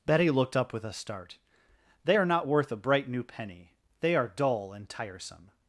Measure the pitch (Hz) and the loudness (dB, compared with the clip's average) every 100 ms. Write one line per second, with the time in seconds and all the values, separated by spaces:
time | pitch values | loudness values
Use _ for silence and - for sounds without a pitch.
0 | - 156 170 135 127 131 123 113 110 - | 2 4 4 4 2 0 -2 -6 -8 -10
1 | - 101 87 - _ _ _ _ _ _ | -10 -12 -14 -20 _ _ _ _ _ _
2 | - 208 180 170 139 147 139 110 120 139 | 2 4 4 0 2 2 2 -4 2 2
3 | 135 123 117 - 107 87 85 _ _ _ | 2 -6 -6 -12 -12 -14 -20 _ _ _
4 | 165 165 117 - 139 113 98 101 104 - | 0 2 0 0 0 0 -4 -12 -14 -10
5 | 110 92 - 87 90 _ | -10 -10 -16 -18 -20 _